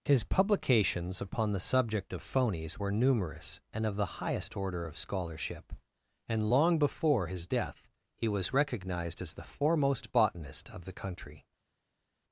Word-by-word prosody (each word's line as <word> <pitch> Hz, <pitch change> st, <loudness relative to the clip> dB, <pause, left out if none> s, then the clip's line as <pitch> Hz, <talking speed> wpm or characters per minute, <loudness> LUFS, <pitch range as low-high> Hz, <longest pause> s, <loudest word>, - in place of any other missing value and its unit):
His 140 Hz, -5 st, +4 dB
publications 110 Hz, -, +3 dB
upon 105 Hz, +2 st, -1 dB
the 100 Hz, -, -1 dB
subject 110 Hz, -2 st, +1 dB
of 90 Hz, -3 st, -6 dB
phonies 95 Hz, -11 st, -1 dB
were 100 Hz, -1 st, -2 dB
numerous 110 Hz, -5 st, +1 dB
and 110 Hz, 0 st, -1 dB
of 105 Hz, -1 st, -2 dB
the 100 Hz, -3 st, -2 dB
highest -, -, -2 dB
order 90 Hz, -3 st, -3 dB
of 80 Hz, -1 st, -9 dB
scholarship, 85 Hz, -1 st, -3 dB, 0.5 s
and 110 Hz, 0 st, 0 dB
long 160 Hz, +7 st, +5 dB
before 145 Hz, -, +2 dB
his 90 Hz, -2 st, -4 dB
death -, -, -3 dB, 0.2 s
he 115 Hz, -, -2 dB
was 100 Hz, +1 st, +1 dB
recognized 95 Hz, -, -1 dB
as 80 Hz, -, -4 dB
the -, -, -12 dB
foremost 145 Hz, -3 st, +1 dB
botanist 90 Hz, -, +1 dB
of 90 Hz, -, -11 dB
the 95 Hz, -, -8 dB
country. 85 Hz, -6 st, -9 dB
100 Hz, 150 wpm, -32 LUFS, 90-125 Hz, 0.5 s, long